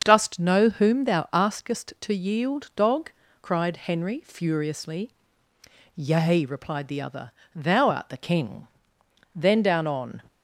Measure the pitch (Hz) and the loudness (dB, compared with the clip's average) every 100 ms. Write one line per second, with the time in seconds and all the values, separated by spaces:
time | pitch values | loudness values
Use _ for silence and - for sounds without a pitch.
0 | - 214 - - 175 190 220 - 208 254 | 6 6 4 -2 2 4 4 4 2 2
1 | 262 175 - 170 202 - - 233 - - | 0 0 0 0 0 -2 -8 -8 -8 -14
2 | - 202 185 220 254 285 - - 214 285 | -6 -4 -2 -2 -2 -6 -8 0 2 2
3 | 320 _ _ _ - 175 175 165 - 170 | -4 _ _ _ -4 0 0 -4 -4 -2
4 | 180 262 - - 170 156 151 151 - 160 | -2 -6 -10 -6 -2 0 -2 -6 -8 -8
5 | 226 _ _ _ _ _ - _ _ - | -8 _ _ _ _ _ -20 _ _ -10
6 | 139 160 165 175 131 139 - 147 135 143 | 0 2 4 2 0 -8 -6 -8 -6 -8
7 | 135 135 127 _ _ 165 147 208 269 147 | -8 -10 -14 _ _ -6 0 4 4 2
8 | - - - 175 120 - - _ _ _ | -6 -12 0 0 0 -10 -18 _ _ _
9 | _ _ _ 170 180 214 196 170 156 139 | _ _ _ 0 2 4 2 0 -2 -6
10 | 120 - - _ | -8 -14 -20 _